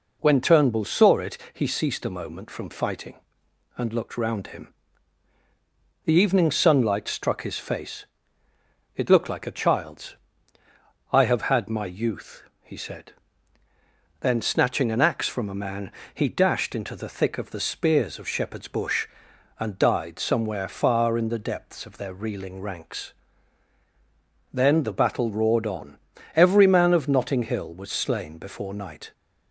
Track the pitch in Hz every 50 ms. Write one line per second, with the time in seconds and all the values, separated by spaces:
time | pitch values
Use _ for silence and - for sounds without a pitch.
0 | _ _ _ _ - 151 143 131 - - 170 151 147 123 107 113 104 - - -
1 | 226 202 143 92 90 95 - - - - _ - 151 127 - - 156 143 - -
2 | - 110 92 90 87 80 82 87 104 - - - 104 87 - - - 104 98 -
3 | - - - - _ _ _ _ _ _ _ _ _ _ _ - 120 113 110 117
4 | 113 _ - - 113 113 113 101 95 - - 85 80 - _ _ _ _ _ _
5 | _ _ _ _ _ _ _ _ _ _ _ _ _ _ _ _ _ _ _ _
6 | _ - 160 170 208 185 185 190 170 156 - - - 170 147 135 117 107 101 104
7 | - - - - - 127 113 - - 107 - - - - 123 87 73 - - -
8 | - _ _ _ _ _ _ _ _ _ _ _ _ _ _ _ _ _ _ -
9 | 127 - 190 170 - - 95 82 - - - - - 175 147 104 82 78 76 -
10 | - - - _ _ _ _ _ _ _ _ _ _ _ _ _ _ _ _ _
11 | _ _ - 135 131 107 123 113 - - 135 123 98 104 113 110 104 92 90 101
12 | 117 113 98 - - - - - - _ _ _ _ - 98 - - - 95 82
13 | - - - _ _ _ _ _ _ _ _ _ _ _ _ _ _ _ _ _
14 | _ _ _ _ - 131 123 117 - - - 170 139 127 - - 135 113 110 117
15 | 143 170 - - - - - 131 110 98 98 98 101 98 98 101 101 92 - -
16 | - - _ - 156 123 - - 185 185 123 - - - - 113 104 - 113 95
17 | 113 98 - - 160 131 - - 110 - - 101 - - - _ - 160 160 147
18 | 110 82 - - 101 - - - 117 - - - - - - 113 98 - - -
19 | - - _ - - - - _ _ _ _ - 113 110 95 - 139 123 107 87
20 | 82 85 82 - - - 143 117 113 107 107 101 95 95 - - - 131 120 117
21 | 117 117 117 117 113 110 117 110 104 - 104 - _ _ - - - 107 - -
22 | 104 95 92 95 107 110 101 98 95 95 92 95 95 104 92 82 82 _ - -
23 | - - _ _ _ _ _ _ _ _ _ _ _ _ _ _ _ _ _ _
24 | _ _ _ _ _ _ _ _ _ _ - 127 127 139 151 165 135 113 92 -
25 | 123 117 - - 120 113 101 107 110 110 117 113 107 107 95 82 - 71 - _
26 | _ _ _ - - - - 160 175 180 190 208 196 190 185 180 175 175 175 165
27 | 127 143 139 131 120 - 143 123 117 - 127 101 85 78 82 90 98 - - -
28 | - - 120 107 90 78 80 82 - 98 - - 104 95 98 104 101 85 78 -
29 | - - _ _ _ _ _ _ _ _